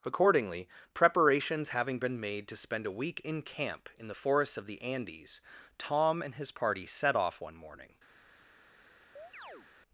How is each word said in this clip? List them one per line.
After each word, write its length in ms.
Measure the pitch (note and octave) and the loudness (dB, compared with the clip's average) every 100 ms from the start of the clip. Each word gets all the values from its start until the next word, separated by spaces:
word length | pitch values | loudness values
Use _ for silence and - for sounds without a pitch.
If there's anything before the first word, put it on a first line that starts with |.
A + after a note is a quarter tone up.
Accordingly, 640 | D3 - G3 E3 G#2 F2 F2+ - - | -4 6 6 6 2 -6 -10 -18 -16
preparations 760 | - E3+ F3 D3+ C#3+ - D#3 D3 | 4 4 8 6 6 2 -4 -2
having 300 | B2 B2 B2+ | -2 -2 -2
been 200 | B2 B2 | -4 -4
made 280 | G#2 G#2 G2+ | -4 -6 -8
to 100 | A2 | -12
spend 280 | - A2 | -6 -4
a 60 | G#2+ | -4
week 280 | F#2+ D#3 - | -4 -6 -6
in 220 | D3+ D#3 | -6 -6
camp 480 | C#3+ - B2+ D#2 - - | -8 -6 -6 -6 -14 -16
in 100 | A2+ | -12
the 60 | |
forests 440 | G2+ C3+ C#3+ C#3 - | -4 2 4 2 -4
of 100 | G2+ | -8
the 140 | G#2 | -8
Andes, 600 | B2 C3 G2+ D#2+ - - - - - - | -6 -6 -6 -10 -14 -14 -16 -20 -20 -12
Tom 460 | - D3 D#3 E3 | -2 2 4 2
and 140 | C#3+ B2 | -4 -8
his 160 | C#3 | -10
party 340 | - A2+ F#2+ F2+ | 0 0 0 -6
set 300 | - C#3+ A#2+ | 0 2 4
off 240 | F2+ - | 2 -2
one 160 | D#2+ D#2+ | -14 -12
morning. 380 | D#2 C#2+ C2 _ - - - - _ - - _ - - _ C#5+ E5+ - - - A#3+ - _ | -16 -16 -20 _ -20 -20 -20 -20 _ -20 -20 _ -20 -20 _ -18 -18 -16 -16 -18 -20 -20 _